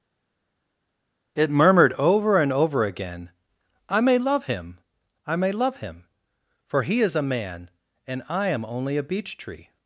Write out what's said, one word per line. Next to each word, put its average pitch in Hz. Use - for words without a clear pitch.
It 151
murmured 151
over 202
and 139
over 139
again: 90
"I 202
may 254
love 269
him, 87
I 156
may 190
love 247
him; 85
for 139
he 190
is 180
a 143
man, 92
and 131
I 190
am 117
only 131
a 147
beech 185
tree." -